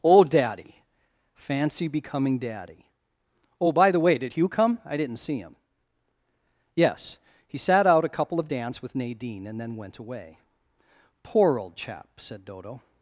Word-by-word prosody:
Oh, 185 +5 +10
Daddy! 150 - -1 0.5
Fancy 150 +4 -3
becoming 140 -4 -2
Daddy! 115 -4 -11 0.7
Oh, 170 -1 +3
by 185 +4 +6
the 175 - +2
way, 165 -1 +4
did 125 -1 -8
Hugh 170 +6 +1
come? 225 +3 +1
I 145 - -6
didn't 140 -7 -4
see - - -6
him." - - -18 1.2
"Yes, - - +1 0.3
he 145 - -10
sat 190 +6 +4
out 165 -2 +6
a - - -3
couple 165 +2 -3
of 160 - -3
dance 125 -5 -6
with 125 - -13
Nadine, 120 -5 -8
and 110 +2 -10
then 115 0 -10
went 100 -3 -15
away." 115 -9 -14 0.8
"Poor - - +3
old - - -12
chap!" - - -11
said 105 -3 -14
Dodo. 100 +6 -16
135 Hz, 160 wpm, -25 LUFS, 115-165 Hz, 1.2 s, Oh